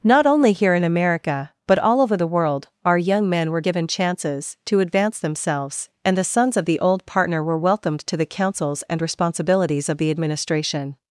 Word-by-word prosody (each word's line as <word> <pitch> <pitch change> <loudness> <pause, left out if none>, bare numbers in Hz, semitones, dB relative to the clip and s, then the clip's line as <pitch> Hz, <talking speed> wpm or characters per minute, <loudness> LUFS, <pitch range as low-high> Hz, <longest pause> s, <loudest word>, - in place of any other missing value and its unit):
Not 260 +7 +6
only 285 -5 +6
here 190 -1 +3
in 175 0 +2
America, 165 -4 0 0.2
but 190 - +5
all 230 +6 +3
over 220 -6 +2
the 170 - 0
world, 160 -5 -1
our 175 -1 +4
young 195 +3 +1
men 165 -2 0
were 165 0 -1
given 175 -1 -2
chances 170 -6 -3
to 205 -3 +2
advance 195 +4 +1
themselves, 150 -3 -4 0.2
and 190 0 +3
the 190 - +2
sons 240 +5 +1
of 190 - 0
the 165 -3 +1
old 185 +1 +1
partner 175 -5 0
were 165 0 -1
welcomed 180 -4 -1
to 175 - -3
the 160 - 0
councils 160 -6 -3
and 170 -1 -3
responsibilities 170 -2 0
of 160 - -1
the 155 0 -1
administration. 155 -2 -2
175 Hz, 195 wpm, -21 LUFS, 155-190 Hz, 0.2 s, Not